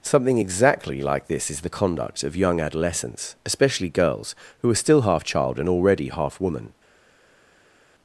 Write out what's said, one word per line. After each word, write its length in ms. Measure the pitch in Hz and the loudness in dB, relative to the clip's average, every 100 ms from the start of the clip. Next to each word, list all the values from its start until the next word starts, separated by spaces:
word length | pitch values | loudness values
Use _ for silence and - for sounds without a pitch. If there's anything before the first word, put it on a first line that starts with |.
Something 360 | - 143 127 123 | 2 2 4 2
exactly 640 | 95 92 131 - - 67 | 0 4 4 2 -6 -4
like 260 | 69 71 - | -2 -2 -2
this 240 | 73 - | -6 -4
is 120 | 73 | -8
the 80 | 85 | -8
conduct 520 | - 98 80 58 - | -2 -2 0 -6 -6
of 140 | 76 87 | -6 0
young 240 | 92 85 | 0 2
adolescents, 720 | 76 80 85 85 60 53 - - | -2 -2 -2 -2 -8 -12 -16 -12
especially 460 | - - 135 - 90 | -8 0 2 2 -2
girls, 460 | - 82 53 55 - - _ | 2 2 0 -10 -16 -20 _
who 100 | 120 | 0
are 120 | 110 | 0
still 200 | - 151 | 4 4
half 220 | 110 80 | 4 0
child 340 | - 82 65 60 | 0 -2 -2 -2
and 120 | 82 | -2
already 380 | 90 95 92 67 | 2 4 2 -2
half 300 | 71 71 - | -4 -6 -2
woman. 360 | 92 67 55 _ _ _ _ _ _ _ _ _ _ _ _ _ | -4 -4 -10 _ _ _ _ _ _ _ _ _ _ _ _ _